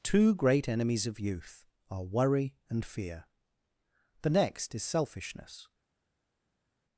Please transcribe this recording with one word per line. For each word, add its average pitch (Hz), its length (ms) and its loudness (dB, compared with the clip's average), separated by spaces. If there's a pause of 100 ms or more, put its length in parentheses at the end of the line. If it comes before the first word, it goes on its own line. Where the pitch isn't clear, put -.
Two 214 300 6
great 139 340 2
enemies 117 380 0
of 113 140 -6
youth 101 460 -6 (240)
are 95 140 -6
worry 135 520 2 (140)
and 117 160 -2
fear. 85 400 -8 (960)
The 156 80 0
next 160 440 0
is 113 100 -8
selfishness. - 880 -6 (1300)